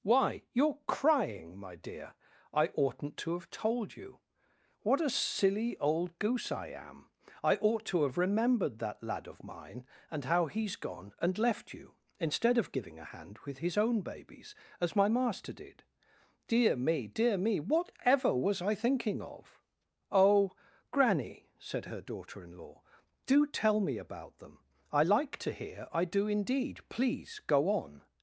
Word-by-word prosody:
'Why, 245 +6 +3
you're 290 +3 +2
crying, 110 - +1
my 95 -3 -11
dear; 85 - -11 0.4
I 155 +2 +2
oughtn't 140 +2 -1
to 165 - -3
have 175 0 -7
told 225 -1 -2
you. 390 0 -13 0.6
What 255 +7 +3
a 305 -5 +1
silly 210 +2 +1
old 165 +4 0
goose 235 +6 -1
I - - -4
am! - - -14 0.3
I - - +4
ought 215 0 +1
to 175 -4 +1
have 140 -3 0
remembered 205 - +2
that 110 -2 -5
lad - - -5
of - - -15
mine, 125 +1 -12 0.2
and 150 -5 -5
how 170 +3 +3
he's 215 +4 -3
gone 90 +3 -9
and 180 +2 0
left 230 0 0
you, - - -14 0.3
instead 225 +9 +2
of 230 - +1
giving 95 - -6
a 80 - -12
hand 100 +6 -13
with 140 -2 -8
his 175 +5 -2
own 220 +1 +3
babies, 420 - -12 0.2
as 175 +2 -1
my 200 -1 +5
master 235 -1 0
did. - - -16 0.6
Dear 230 -1 +4
me, 135 0 0
dear 220 - +1
me, 205 +1 +1
whatever 275 - +2
was 195 +10 +1
I 200 +4 +1
thinking 235 +1 0
of?' - - -14 0.5
'Oh, 200 0 +5 0.3
granny,' 210 - +1
said - - -5
her - - -8
daughter 100 - -10
in 85 0 -15
law, - - -15 0.5
'do 285 +2 +6
tell 215 -7 +2
me 140 - -1
about - - -12
them; - - -19 0.3
I 145 - +5
like 210 - +3
to - - -3
hear 420 0 -9
I 170 +2 +2
do 200 +4 0
indeed; 255 +7 -1
please 265 - -2
go 145 +5 +3
on.' 170 - -2
200 Hz, 165 wpm, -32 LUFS, 150-240 Hz, 0.6 s, do